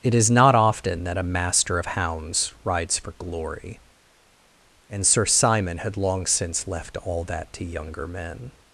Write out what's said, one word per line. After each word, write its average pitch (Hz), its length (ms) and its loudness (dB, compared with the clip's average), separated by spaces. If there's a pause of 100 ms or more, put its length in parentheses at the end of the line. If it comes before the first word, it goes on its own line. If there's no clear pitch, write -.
It 120 120 4
is 113 160 6
not 127 240 8
often 107 480 2
that 87 160 -4
a 92 40 -2
master 90 540 0
of 85 80 -2
hounds 82 680 -4 (100)
rides 85 340 0
for - 200 -10
glory, 82 640 -8 (1080)
and 98 160 -4
Sir 104 200 4
Simon 104 520 2
had 101 200 -6
long 95 280 0
since - 400 -2
left 85 320 -8
all 85 280 -4
that 82 280 -8
to 92 120 -8
younger 80 420 -8
men. 87 440 -10 (220)